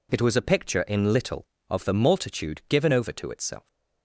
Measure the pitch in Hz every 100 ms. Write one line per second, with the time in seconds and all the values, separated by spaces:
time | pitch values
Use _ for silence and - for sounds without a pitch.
0 | _ 123 120 113 - 185 - 92 87 104
1 | 101 117 - 78 - _ _ 92 - 98
2 | 123 185 - - 78 78 _ 143 156 127
3 | 113 - 65 - - - _ _ _ _